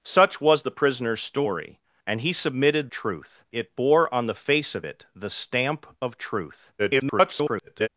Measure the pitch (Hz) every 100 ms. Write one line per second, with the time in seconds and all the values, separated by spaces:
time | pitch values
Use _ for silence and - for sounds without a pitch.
0 | - 185 196 - 147 151 135 - 143 127
1 | 117 110 - - 107 85 78 - _ _
2 | - 110 151 175 156 131 143 151 131 -
3 | 110 82 - - _ 117 113 - 131 156
4 | 165 123 117 101 - 151 147 98 78 -
5 | - 92 104 - - 123 131 151 - _
6 | 127 - - 107 78 - - - 101 135
7 | 135 107 95 - 147 107 - - 107